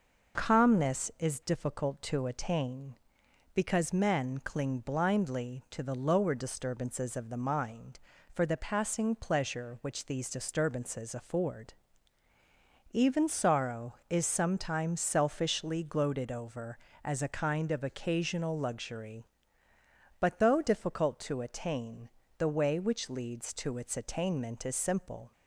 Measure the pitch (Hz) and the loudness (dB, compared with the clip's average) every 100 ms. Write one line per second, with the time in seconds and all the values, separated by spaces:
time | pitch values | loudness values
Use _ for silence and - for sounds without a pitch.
0 | _ _ _ - - 226 240 208 139 131 | _ _ _ -4 4 6 8 6 4 0
1 | - - 160 139 - 160 147 - 143 143 | -6 -2 -2 -2 -2 0 0 -2 -4 -4
2 | - 143 127 - - 170 127 131 139 - | -2 -2 -2 -4 -2 0 -2 -6 -12 -14
3 | _ _ _ _ _ - 170 185 165 180 | _ _ _ _ _ -2 2 2 2 2
4 | 202 170 127 135 - 151 135 127 117 147 | 4 2 0 -4 -4 -2 -2 -2 -2 0
5 | 180 208 160 127 123 127 _ - 131 127 | 2 2 2 -2 -4 -10 _ -8 -4 -2
6 | 139 180 196 127 127 - 127 123 123 - | 2 4 4 0 -4 -4 -4 -2 -4 -4
7 | 127 127 113 120 127 147 117 117 120 - | -4 -4 -6 -4 0 0 -2 -8 -16 -18
8 | - - - - 165 160 - 208 214 - | -20 -20 -10 0 0 0 0 -2 0 0
9 | 220 226 - 151 131 120 120 120 139 - | 0 0 2 0 2 -4 -8 -6 -6 -6
10 | - 135 123 131 - - 156 123 123 - | -6 -4 -4 -6 -4 0 0 0 -6 -8
11 | 113 120 - 170 170 117 113 - _ _ | -8 -10 -4 0 0 -4 -16 -20 _ _
12 | _ _ _ _ _ _ _ _ - 233 | _ _ _ _ _ _ _ _ -6 2
13 | 262 302 311 - 185 147 127 117 120 - | 4 4 0 2 4 4 2 -4 -8 -12
14 | _ 170 165 - 175 190 - 160 165 170 | _ 0 0 2 2 0 -2 -2 0 -2
15 | - 160 147 - 160 - 160 165 156 156 | 2 2 2 0 -2 -2 -2 -4 -2 0
16 | 143 135 123 120 117 120 117 117 - - | 2 0 -4 -6 -8 -8 -10 -12 -18 -10
17 | 143 139 139 - 156 151 160 147 135 - | -4 -2 -2 -2 0 0 0 0 -2 -4
18 | - 165 170 175 165 156 131 113 - 113 | 0 0 0 -2 -2 0 -2 -4 -8 -8
19 | 110 110 - _ _ _ _ _ _ _ | -10 -14 -16 _ _ _ _ _ _ _
20 | - _ 180 - 220 294 294 208 175 - | -20 _ 0 6 6 6 4 2 0 2
21 | 151 - - 131 120 - 175 139 113 117 | 0 0 -4 -4 -4 -6 -4 -4 -4 -12
22 | 117 _ _ _ 160 151 147 160 196 233 | -16 _ _ _ 0 4 4 4 0 0
23 | - 127 120 120 - - 147 123 120 127 | -4 -6 -6 -6 -8 -6 -4 -4 -4 -6
24 | - - 185 160 117 123 131 - - 185 | -4 -2 0 0 -2 -4 -4 -2 0 0
25 | - 117 117 _ | -2 -12 -12 _